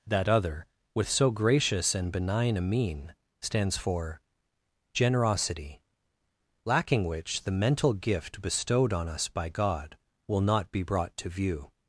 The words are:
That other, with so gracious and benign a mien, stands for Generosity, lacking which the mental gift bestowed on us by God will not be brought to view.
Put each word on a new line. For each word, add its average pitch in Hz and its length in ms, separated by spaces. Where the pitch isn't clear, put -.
That 98 200
other, 92 380
with 107 160
so 131 220
gracious 110 640
and 92 160
benign 98 460
a 90 40
mien, 90 520
stands 98 360
for 82 460
Generosity, 110 880
lacking 123 400
which 82 380
the 101 80
mental 113 420
gift 95 500
bestowed 120 520
on 85 160
us 80 200
by 82 200
God 82 480
will 101 140
not 104 300
be 95 120
brought 90 340
to - 120
view. 87 420